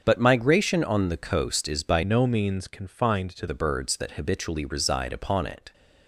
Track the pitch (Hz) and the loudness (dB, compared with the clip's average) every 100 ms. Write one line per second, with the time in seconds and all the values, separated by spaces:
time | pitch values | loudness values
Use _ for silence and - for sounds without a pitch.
0 | - 110 120 127 120 175 - 175 147 107 | 2 4 4 4 4 4 2 0 2 2
1 | 92 82 - 87 65 - - 76 - 85 | 2 -2 0 0 0 -4 -4 -6 0 2
2 | 95 117 127 117 101 95 - - 95 - | 4 2 2 2 0 -2 -6 -12 -14 -2
3 | 120 101 92 - 85 71 78 67 65 - | 0 0 -2 -8 -8 -2 0 0 -4 -6
4 | - - 76 98 - 78 69 73 - 67 | -6 -6 -4 -2 -2 -4 -4 -4 -2 -2
5 | 64 - - 98 - - - _ _ _ | -2 -6 -2 -2 -2 -8 -20 _ _ _